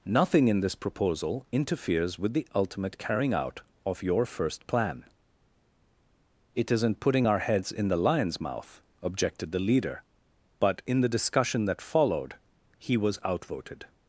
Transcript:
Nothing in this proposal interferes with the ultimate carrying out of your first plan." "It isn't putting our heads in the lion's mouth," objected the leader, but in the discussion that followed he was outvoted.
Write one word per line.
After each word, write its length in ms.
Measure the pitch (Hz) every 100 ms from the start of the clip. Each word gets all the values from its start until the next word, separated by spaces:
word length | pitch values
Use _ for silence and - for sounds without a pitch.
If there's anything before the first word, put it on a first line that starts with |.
Nothing 420 | 95 120 180 165 123
in 140 | 101
this 140 | 95
proposal 680 | - 101 - 98 80 80 120 -
interferes 640 | 127 151 175 - 82 87 90
with 160 | 101
the 140 | 139 -
ultimate 420 | 101 95 - 98 -
carrying 360 | - 110 139
out 280 | 90 64 - - _
of 160 | 98 92
your 240 | 90 90
first 400 | 120 - 82 -
plan." 400 | - 120 104 64 - _ _ _ _ _ _ _ _ _ _ _ _ _ _
"It 160 | - 117
isn't 280 | 117 117 101
putting 280 | 143 131 117
our 140 | 101
heads 320 | - 104 92
in 180 | - 98
the 80 | 87
lion's 420 | 104 160 95 -
mouth," 420 | 78 60 - - _ _
objected 500 | 92 92 87 - 82
the 80 | 92
leader, 440 | 98 127 85 62 _ _ _ _ _ _
but 240 | 101 95 -
in 160 | 127
the 80 | 123
discussion 560 | 110 - 135 123 123 104
that 160 | 90
followed 540 | - 160 135 80 67 - _ _ _ _
he 180 | - 120
was 240 | 104 101 98
outvoted. 600 | 87 - 69 - 67 - _